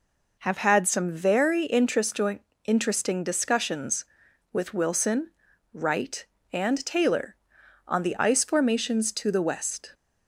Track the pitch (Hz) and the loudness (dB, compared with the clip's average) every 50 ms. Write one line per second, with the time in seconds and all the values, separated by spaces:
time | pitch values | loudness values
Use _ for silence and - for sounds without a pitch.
0 | _ _ _ _ _ _ _ _ - 185 185 - - 202 208 208 185 185 - 190 | _ _ _ _ _ _ _ _ -4 -4 -4 2 4 4 4 6 4 2 0 0
1 | 180 175 165 160 175 190 202 240 285 311 339 339 330 - - 247 247 240 - 254 | -2 -2 -4 0 2 4 4 6 4 2 2 0 -2 2 2 2 2 4 2 0
2 | 214 - - - 208 202 202 - _ _ _ _ _ - 220 226 - 226 202 - | 0 0 -2 -2 -2 -2 -2 -6 _ _ _ _ _ 0 0 2 2 0 -2 -2
3 | - - 185 185 170 175 175 - - - 240 233 - - 165 147 135 - - - | -2 -2 -2 -2 -2 -2 -2 -4 0 0 0 0 0 -4 -6 -6 -4 -6 -6 -6
4 | - _ _ _ _ _ _ _ _ _ - 175 180 - - 185 165 165 175 - | -6 _ _ _ _ _ _ _ _ _ -4 -4 -4 -4 -2 -2 0 0 0 0
5 | - 214 220 269 320 330 _ _ _ _ _ _ _ _ - 156 160 156 151 208 | 0 0 0 -2 -2 -6 _ _ _ _ _ _ _ _ -10 -4 -2 0 0 0
6 | 247 - - - - _ _ _ _ _ - 180 190 226 269 262 - - - 349 | -2 -6 -10 -14 -14 _ _ _ _ _ -6 -2 0 0 0 -2 -2 -2 0 2
7 | 339 254 170 - - - _ _ _ _ _ - - - - _ _ - - 180 | 2 2 2 0 -2 -8 _ _ _ _ _ -20 -20 -20 -20 _ _ -4 -2 -2
8 | 175 175 - - - 208 262 262 - - 330 302 277 240 226 233 - - 233 220 | 0 -2 -2 0 2 2 2 2 0 2 2 2 4 2 2 0 -2 -2 -2 -2
9 | 220 220 - - - 214 196 190 170 160 139 - - - - - - - - _ | -2 -2 -6 -4 -4 0 0 0 0 0 -2 -4 -6 -8 -8 -8 -14 -18 -20 _
10 | _ _ _ _ _ | _ _ _ _ _